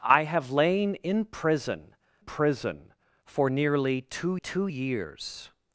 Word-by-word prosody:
I 150 - +8
have 155 -4 -1
lain 185 +8 +3
in 195 +6 -1
prison 155 - -2 0.2
prison 145 - -2 0.3
for 140 -2 +1
nearly 135 -1 +2
two 170 +7 -3
two 185 +2 -2
years. 130 -7 -5
150 Hz, 115 wpm, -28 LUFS, 130-180 Hz, 0.3 s, I